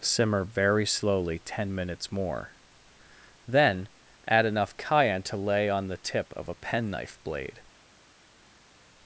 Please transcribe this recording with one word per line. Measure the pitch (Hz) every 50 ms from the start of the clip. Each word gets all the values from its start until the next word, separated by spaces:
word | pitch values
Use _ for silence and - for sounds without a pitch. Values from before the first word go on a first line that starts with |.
| -
Simmer | - - - 117 107 104 98 92
very | 98 - 98 98 101 104 107 104
slowly | - - - - 104 98 95 90 85 82 82 -
ten | - - - 104 98 98
minutes | 95 90 90 85 - - -
more; | 98 98 95 87 69 53 50 - - - - - - - - - - - - - - - - - - - -
then | - 120 139 151 123 95 92 95 - - - - - - - - -
add | 113 113 113
enough | 110 104 110 101 - -
cayenne | - - - 156 151 139 110 95 95
to | 98 - -
lay | 101 98 104 101 101 104 104
on | 98 98 98 95
the | 90
tip | - - - - 113 92 - -
of | - 80
a | 85 87
penknife | - - - - 117 117 104 92 62 58 - - - -
blade. | - 78 71 65 - - - - - - - - - - - - - - - - - - - - - - - - - - - - - - - -